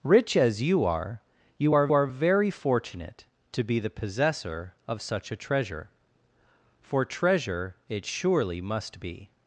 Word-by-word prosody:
Rich 225 -3 +6
as 115 - +4
you 180 +3 +3
are, 85 +7 -2 0.4
you 150 +1 +4
are 145 -1 +6
are 140 -1 +5
very 175 +10 +3
fortunate 120 - -3 0.3
to - - -1
be 115 0 -1
the 110 -1 -3
possessor 100 - -3
of - - -5
such - - -6
a - - -6
treasure 110 - -3 0.9
for 135 -2 -1
treasure 95 - 0
it 105 -4 -5
surely 155 - 0
must 110 +3 -6
be." 90 +3 -12
120 Hz, 145 wpm, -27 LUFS, 95-150 Hz, 0.9 s, Rich